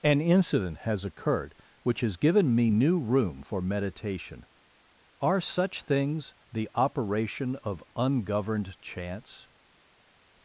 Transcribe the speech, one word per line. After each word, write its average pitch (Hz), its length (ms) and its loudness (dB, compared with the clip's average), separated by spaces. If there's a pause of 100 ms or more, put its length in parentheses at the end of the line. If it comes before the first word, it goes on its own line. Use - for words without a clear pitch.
An 147 160 4
incident 156 600 4
has 101 260 -2
occurred 92 480 -2 (300)
which 123 180 0
has 107 160 0
given 160 380 4
me 117 160 4
new 135 320 4
room 107 420 0
for 92 220 -4
meditation. 95 840 -4 (760)
Are 170 180 0
such - 440 -4
things 143 520 -2 (160)
the 110 240 -4
operation 123 840 0
of 98 260 -8 (120)
ungoverned 104 840 -2
chance? - 680 -10 (1000)